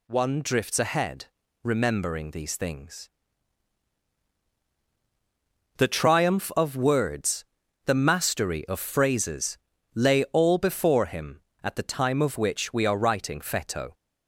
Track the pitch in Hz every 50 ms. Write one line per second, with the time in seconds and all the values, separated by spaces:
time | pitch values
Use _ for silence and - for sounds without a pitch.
0 | _ _ 113 127 127 131 139 151 143 - 127 117 101 - - - 117 - - 156
1 | 123 85 67 67 - _ _ _ _ _ _ _ - 117 113 110 120 120 113 104
2 | 87 87 80 80 78 78 - 82 76 76 - - 95 87 76 69 71 85 - -
3 | - _ _ _ _ _ _ _ _ _ _ _ _ _ _ _ _ _ _ _
4 | _ _ _ _ _ _ _ _ _ _ _ _ _ _ _ _ _ _ _ _
5 | _ _ _ _ _ _ _ _ _ _ _ _ _ _ _ - 131 127 - -
6 | - 156 160 165 175 175 190 196 - - - - 165 147 135 131 127 147 147 135
7 | 107 80 73 71 - - - - - _ _ _ _ _ _ _ _ - 131 135
8 | 135 151 170 185 165 - - - 110 92 82 78 76 - 95 - - - - 143
9 | 139 135 131 110 - 87 76 67 - - - _ _ _ _ _ _ _ _ 113
10 | 120 135 139 139 139 - - 160 165 170 180 175 196 185 - - - 170 143 120
11 | 104 87 - 82 76 71 69 - _ _ _ _ - 101 - - 98 - - -
12 | 131 127 131 139 151 143 - - 110 98 - - - - - 117 107 104 101 101
13 | 110 117 113 95 - - 76 76 - - - 98 82 - - 76 65 64 - _
14 | _ _ _ _ _